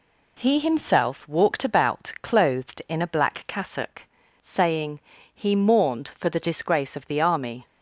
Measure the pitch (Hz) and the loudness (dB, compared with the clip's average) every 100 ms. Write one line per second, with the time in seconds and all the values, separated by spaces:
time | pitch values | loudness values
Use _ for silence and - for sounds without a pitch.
0 | _ _ _ - 247 285 311 320 - 151 | _ _ _ -2 0 2 2 2 4 2
1 | 120 139 - 151 208 - 254 190 127 - | 2 -4 -4 2 2 2 0 2 2 -2
2 | - - - 226 160 127 - - - 160 | -12 -12 0 2 4 0 -6 -14 -6 -4
3 | 170 160 143 - - 208 190 - 120 - | -2 0 -2 -2 -10 -8 -6 -6 -8 -12
4 | - _ _ _ - - 175 160 151 147 | -20 _ _ _ -6 0 0 0 -4 -8
5 | _ - _ _ 208 202 202 226 151 123 | _ -20 _ _ 0 2 4 4 4 -2
6 | 143 - - 170 170 160 - 151 139 143 | -10 -6 -4 -2 -4 -4 -2 -2 -2 -8
7 | - 147 170 160 123 120 - _ | -6 0 0 0 -4 -10 -16 _